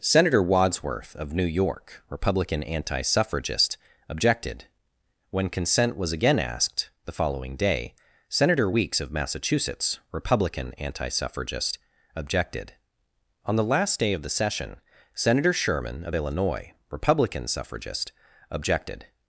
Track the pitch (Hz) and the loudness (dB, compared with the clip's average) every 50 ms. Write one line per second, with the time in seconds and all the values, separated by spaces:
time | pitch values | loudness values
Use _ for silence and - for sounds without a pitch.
0 | - - - 151 180 170 135 107 92 87 95 92 95 95 87 - - 73 60 - | 0 6 6 6 6 8 6 4 6 6 6 6 6 4 2 -2 -4 -6 -6 -6
1 | - - - - 78 71 76 90 90 85 78 90 98 82 - - _ - - - | -8 -12 -10 -8 -8 -2 0 0 0 2 2 2 2 0 0 -6 _ -20 -20 -20
2 | _ _ - - - 107 92 95 87 - 82 76 73 - 82 78 73 - 73 65 | _ _ -6 0 0 2 2 2 0 0 -2 -4 -2 -4 -4 -4 -4 -2 -4 -2
3 | 64 - - - - - - 69 64 - 58 - - - - _ _ _ _ _ | -2 0 2 0 2 2 -2 -4 -2 -4 0 0 0 0 0 _ _ _ _ _
4 | _ - 80 76 - 117 113 - - 65 57 - - _ _ _ _ _ _ _ | _ -10 -4 2 2 2 2 2 -2 -8 -8 -8 -14 _ _ _ _ _ _ _
5 | _ _ _ _ _ _ - 95 95 90 - 98 87 - - - 120 120 69 82 | _ _ _ _ _ _ -2 -2 -2 0 -2 -2 0 2 2 2 2 2 0 -2
6 | 92 80 82 78 107 131 151 110 67 60 57 - - - _ - - - _ _ | -4 -2 -2 2 2 4 4 4 0 -2 -2 -4 -4 -2 _ -8 -8 -8 _ _
7 | _ - - - 82 73 69 67 65 65 67 67 98 101 78 62 60 - _ _ | _ -14 -4 -2 0 0 0 -4 -6 -8 -4 0 0 0 0 0 -4 -8 _ _
8 | _ _ _ _ _ _ - - 143 170 175 143 110 95 90 117 95 - - - | _ _ _ _ _ _ 0 2 4 4 4 4 2 2 2 2 0 0 -2 -4
9 | 73 64 71 76 71 - - 78 - - - 143 - - - _ - - - - | -4 -2 -2 -4 -2 -2 -6 -6 -2 0 0 0 0 -4 -4 _ -4 -4 -4 -6
10 | _ _ - 80 - - 131 107 95 80 - - 64 64 - - 76 69 - - | _ _ -10 -8 0 2 2 2 2 0 0 -4 -8 -8 -8 -6 -8 -8 -6 -6
11 | 69 62 - - 69 64 - 69 64 - - 62 - - - - _ _ _ _ | -6 -4 -4 -4 -4 -4 -6 -6 -6 -6 -6 -4 -4 -6 -6 -8 _ _ _ _
12 | _ _ _ 80 76 - - 90 87 - - 57 50 - - _ _ _ _ _ | _ _ _ -10 -6 -2 0 0 0 -2 -6 -10 -10 -10 -18 _ _ _ _ _
13 | _ _ _ _ _ _ _ _ _ - 107 110 107 107 131 165 202 196 - - | _ _ _ _ _ _ _ _ _ 0 2 2 4 4 2 2 2 0 0 0
14 | 117 104 98 82 73 82 - - 110 107 - - 67 52 50 - _ _ _ - | 0 0 0 -2 -2 -4 -2 0 0 0 0 -4 -8 -8 -10 -16 _ _ _ -20
15 | _ _ _ - - 117 120 139 151 180 170 - - - 80 71 60 58 64 76 | _ _ _ 0 2 4 4 4 4 2 2 2 0 0 0 0 -2 -4 -8 -6
16 | 85 85 80 82 73 71 71 87 98 90 67 50 50 - - _ _ _ 71 73 | -6 -2 -2 -2 0 0 0 0 0 0 0 -4 -8 -12 -20 _ _ _ -8 0
17 | - 147 156 156 123 - - 69 60 58 - - 64 - 62 57 - - 50 - | 2 2 4 4 2 0 0 -6 -6 -4 -6 -6 -6 -8 -10 -10 -10 -8 -8 -8
18 | - - _ _ _ _ _ - - _ - 78 76 - 87 78 - - - - | -8 -8 _ _ _ _ _ -20 -12 _ -8 -4 0 0 0 0 0 -6 -12 -12
19 | - _ _ _ _ | -14 _ _ _ _